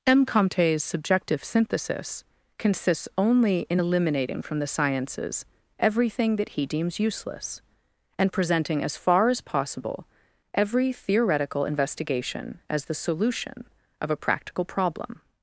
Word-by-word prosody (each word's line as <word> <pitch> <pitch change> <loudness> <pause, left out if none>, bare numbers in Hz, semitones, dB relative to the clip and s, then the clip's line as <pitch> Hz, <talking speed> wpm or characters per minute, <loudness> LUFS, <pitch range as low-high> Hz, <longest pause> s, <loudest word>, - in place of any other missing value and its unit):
M. 265 +1 +8
Comte's 180 - +3
subjective 165 -2 0
synthesis 225 -1 -1 0.3
consists 190 -6 +1
only 215 -2 +4
in 175 +1 +2
eliminating 170 -7 +1
from 150 - -5
the 145 - -1
sciences 135 -2 -2 0.3
everything 225 0 +2
that 210 - -2
he 145 - -2
deems 165 +5 -3
useless, 220 0 -3 0.6
and 190 -1 +2
presenting 165 -5 +1
as - - -3
far 185 +6 +5
as 250 - +1
possible - - -4 0.5
every 250 +6 +2
theoretical 165 - +1
investigation 145 0 -3
as 150 -2 -2
the 160 - -4
solution 230 - -2 0.4
of 150 - -3
a 155 - +1
practical 180 - -1
problem. 180 -2 -3
180 Hz, 125 wpm, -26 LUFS, 150-215 Hz, 0.6 s, M